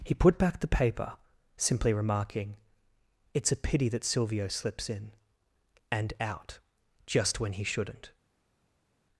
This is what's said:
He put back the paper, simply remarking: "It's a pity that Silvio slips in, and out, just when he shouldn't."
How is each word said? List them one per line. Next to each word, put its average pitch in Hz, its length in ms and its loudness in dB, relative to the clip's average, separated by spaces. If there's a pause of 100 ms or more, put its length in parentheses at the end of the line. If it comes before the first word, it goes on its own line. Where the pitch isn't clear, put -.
He - 100 -2
put 175 240 6
back 180 220 2
the - 80 -2
paper, - 460 0 (440)
simply 117 360 2
remarking: 104 640 -2 (760)
"It's - 180 0
a 139 40 4
pity - 340 0
that 113 140 -2
Silvio 107 440 0
slips - 420 -6
in, 107 220 -8 (800)
and 107 280 -2
out, 107 400 -6 (460)
just - 340 0
when 104 140 -2
he 98 100 -6
shouldn't." - 480 -6 (1080)